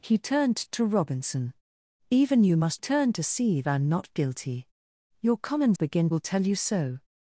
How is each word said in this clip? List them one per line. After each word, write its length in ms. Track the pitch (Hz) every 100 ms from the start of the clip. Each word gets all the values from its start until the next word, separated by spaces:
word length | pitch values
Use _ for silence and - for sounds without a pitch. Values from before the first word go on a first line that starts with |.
He 160 | - 220
turned 400 | - 285 277 220
to 260 | - -
Robinson. 680 | 226 208 151 131 - 131 123 - _ _ _ _ _
"Even 340 | 254 277 254
you 140 | 196 165
must 240 | 165 -
turned 400 | - 285 269
to 100 | 208
see 400 | 151 - 240 156 139
I'm 220 | 139 143
not 240 | 170 -
guilty. 560 | - 135 127 135 123 - _ _ _ _ _
Your 160 | 226 233
common 380 | - 302 269 185
begin 320 | 151 175 165
will 120 | 165
tell 260 | - 190 190
you 100 | 196
so. 440 | - 202 135 127 _ _